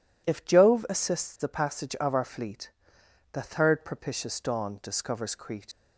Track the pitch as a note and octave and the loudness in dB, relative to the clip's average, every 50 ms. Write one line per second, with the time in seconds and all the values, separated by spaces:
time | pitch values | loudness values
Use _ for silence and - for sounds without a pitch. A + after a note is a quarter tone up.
0 | _ _ _ _ _ E3+ D#3 - _ - F3 F3 F#3+ A3 A#3+ A#3 G#3+ - F#3+ - | _ _ _ _ _ -4 -4 -4 _ 6 8 10 10 10 6 4 0 -4 -4 -4
1 | - - F3 - - - - _ - C#3+ - - D3+ C#3+ - - D3 C3 - - | -2 -2 -4 -4 -6 -12 -8 _ -8 -6 -2 -4 -4 -4 -4 -8 -10 -10 -6 -2
2 | D3 C#3+ C3 C3 B2 - - - A#2+ G#2 G2 - - - _ _ _ _ _ _ | -2 0 0 0 -2 -2 -8 -8 -8 -8 -8 -14 -18 -20 _ _ _ _ _ _
3 | _ _ _ _ _ _ - C#3 C3 - - - D#3 D#3 D#3 D3 _ - C#3 - | _ _ _ _ _ _ -10 -10 -10 -8 0 2 4 4 4 2 _ -10 -10 -8
4 | - D3 B2 - - A#2+ - - - C3 A#2+ A2+ G#2 G2+ G2+ G2+ - G#2 G2 - | -8 -8 -6 -6 -8 -8 -10 -6 -4 -4 -2 -2 -4 -6 -8 -10 -10 -8 -8 -6
5 | - - A#2+ A2+ A#2 G#2 - - - - A2+ G2+ - - - _ _ _ _ | -4 -6 -6 -4 -4 -8 -8 -12 -10 -10 -10 -10 -10 -16 -20 _ _ _ _